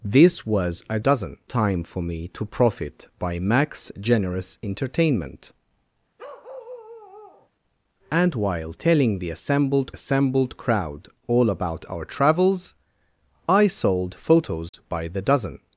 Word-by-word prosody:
This 135 - +6
was 90 -5 0
a 110 0 -2
dozen 125 -2 0
time 105 -8 0
for 90 +2 -8
me 85 0 -7
to 110 - -6
profit 105 -9 -2
by 85 -1 -4
Mac's 125 +11 +2
generous 95 -5 0
entertainment, 130 +10 -2 2.6
and 175 -1 +2
while 85 -7 -3
telling 130 - +2
the 85 -2 -6
assembled 140 - 0
assembled 135 -2 0
crowd 90 - -3 0.2
all 120 -2 +3
about 85 -2 -5
our 85 -3 -8
travels, 180 +6 +2 0.7
I 205 +2 +6
sold 90 - +1
photos 90 - 0
by 85 -1 -5
the 95 +3 -5
dozen. 130 -2 0
110 Hz, 115 wpm, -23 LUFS, 90-140 Hz, 2.6 s, This